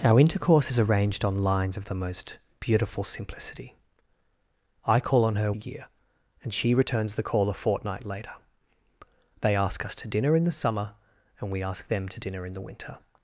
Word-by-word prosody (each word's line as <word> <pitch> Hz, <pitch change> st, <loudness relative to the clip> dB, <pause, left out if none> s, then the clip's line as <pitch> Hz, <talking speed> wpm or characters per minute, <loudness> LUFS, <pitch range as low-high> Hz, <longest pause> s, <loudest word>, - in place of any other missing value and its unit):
Our 115 Hz, +2 st, +7 dB
intercourse 155 Hz, -3 st, +5 dB
is 125 Hz, -, +1 dB
arranged 105 Hz, -2 st, +2 dB
on 100 Hz, 0 st, 0 dB
lines 95 Hz, 0 st, 0 dB
of 100 Hz, -, -8 dB
the 100 Hz, -, -6 dB
most 90 Hz, 0 st, -6 dB, 0.2 s
beautiful 110 Hz, -2 st, 0 dB
simplicity. -, -, -5 dB, 1.1 s
I 115 Hz, +2 st, +4 dB
call 125 Hz, -4 st, +3 dB
on 110 Hz, -1 st, 0 dB
her 105 Hz, 0 st, 0 dB
a -, -, -8 dB
year, 105 Hz, -, -12 dB, 0.6 s
and 115 Hz, -, -7 dB
she 120 Hz, +3 st, +3 dB
returns 115 Hz, -5 st, +1 dB
the 110 Hz, -, -2 dB
call 100 Hz, -2 st, +1 dB
a 100 Hz, -, -1 dB
fortnight 100 Hz, -2 st, -3 dB
later; 100 Hz, +1 st, -9 dB, 1.1 s
they 105 Hz, -1 st, +3 dB
ask 100 Hz, -1 st, 0 dB
us -, -, -4 dB
to -, -, -5 dB
dinner 140 Hz, +9 st, +2 dB
in 165 Hz, +1 st, +4 dB
the 170 Hz, -1 st, +3 dB
summer, 105 Hz, -2 st, 0 dB, 0.4 s
and 100 Hz, -, -7 dB
we 95 Hz, 0 st, -3 dB
ask 95 Hz, -1 st, -5 dB
them 100 Hz, -4 st, -3 dB
to 95 Hz, -, -11 dB
dinner 95 Hz, -1 st, -7 dB
in 90 Hz, -, -10 dB
the 95 Hz, 0 st, -10 dB
winter. -, -, -12 dB
105 Hz, 190 wpm, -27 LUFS, 95-115 Hz, 1.1 s, Our